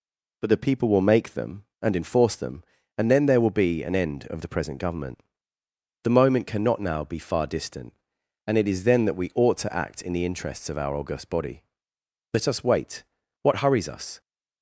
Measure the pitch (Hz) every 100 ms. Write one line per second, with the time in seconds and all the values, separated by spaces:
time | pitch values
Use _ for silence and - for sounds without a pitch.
0 | _ _ _ _ 104 107 139 131 117 101
1 | 98 110 - - 57 95 _ _ 110 92
2 | 80 127 117 - 64 71 _ _ _ -
3 | 113 135 143 127 113 101 92 82 67 95
4 | 85 71 - 80 82 90 76 69 90 82
5 | 67 60 _ _ _ _ _ _ _ _
6 | 117 123 131 127 - 107 110 113 98 78
7 | 76 82 - 85 76 80 - - 60 _
8 | _ _ _ _ - 110 104 92 104 123
9 | 107 87 90 - 120 95 - 85 - -
10 | 90 87 90 90 80 71 - 73 71 71
11 | 71 73 - 82 73 62 _ _ _ _
12 | _ _ _ 110 - 123 123 95 - -
13 | _ _ _ _ 147 - 139 127 85 -
14 | - - _ _ _ _